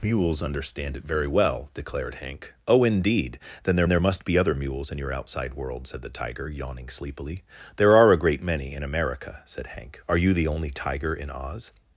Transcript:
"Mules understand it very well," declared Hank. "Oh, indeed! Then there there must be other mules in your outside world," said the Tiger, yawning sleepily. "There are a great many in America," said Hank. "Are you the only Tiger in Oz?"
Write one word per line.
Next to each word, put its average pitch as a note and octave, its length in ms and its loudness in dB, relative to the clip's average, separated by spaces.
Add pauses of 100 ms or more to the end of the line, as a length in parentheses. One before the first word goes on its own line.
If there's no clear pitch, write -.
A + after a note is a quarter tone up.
"Mules F2+ 400 0
understand C#2+ 560 -6
it - 60 -12
very D2+ 240 -2
well," C#2+ 460 0
declared B1+ 420 -6
Hank. C2+ 380 -14 (140)
"Oh, B2 160 6
indeed! G2 540 2 (260)
Then F#2 120 2
there F2 120 4
there F2 120 4
must F#2+ 260 2
be F2 120 0
other E2 160 2
mules C#2 380 -6
in C#2+ 80 -8
your C#2 140 -6
outside C2 420 -6
world," B1+ 320 -8
said B1+ 160 -8
the B1+ 60 -12
Tiger, B1+ 400 -8
yawning C2 400 -10
sleepily. C#2+ 540 -10 (340)
"There G#2 180 8
are A2+ 160 12
a F2+ 60 8
great D#2 260 2
many C#2+ 320 -4
in C#2+ 80 -6
America," C#2+ 600 -6
said - 220 -10
Hank. - 400 -16
"Are F2 100 0
you F#2 160 4
the E2+ 140 2
only D#2 220 -2
Tiger C#2+ 460 -4
in C#2+ 160 -10
Oz?" C2+ 400 -10 (260)